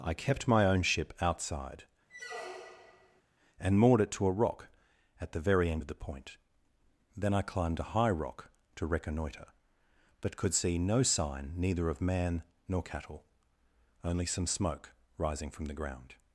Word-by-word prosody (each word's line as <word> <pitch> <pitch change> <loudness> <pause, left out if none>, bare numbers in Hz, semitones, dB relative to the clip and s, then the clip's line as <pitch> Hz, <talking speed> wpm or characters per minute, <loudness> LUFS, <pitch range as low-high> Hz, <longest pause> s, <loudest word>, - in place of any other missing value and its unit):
I 80 - -2
kept 135 +12 -1
my 110 -4 +7
own 95 -1 +5
ship 90 - +2
outside, - - -3 1.8
and 100 +1 +3
moored 120 0 +9
it 105 - +2
to 100 - 0
a - - +4
rock 115 +6 0 0.5
at - - -10
the - - -3
very 90 0 +4
end 80 0 -3
of - - -13
the - - -9
point; - - -13 0.8
then 100 +1 0
I 100 - +3
climbed 85 -4 -2
a 85 - -7
high 115 +1 +5
rock 75 -9 -5 0.2
to - - -4
reconnoitre, 75 0 -4 0.7
but - - -4
could - - -1
see 85 -1 +3
no 105 +9 +3
sign 75 - +1
neither 90 -2 0
of 80 0 -4
man 90 -2 0 0.2
nor 90 -2 -2
cattle, - - -11 0.8
only 85 +1 -2
some 90 +1 0
smoke 85 -1 -2 0.2
rising 75 -2 -3
from 75 +1 -9
the 75 +1 -10
ground. 65 -4 -9
90 Hz, 160 wpm, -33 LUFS, 80-100 Hz, 1.8 s, moored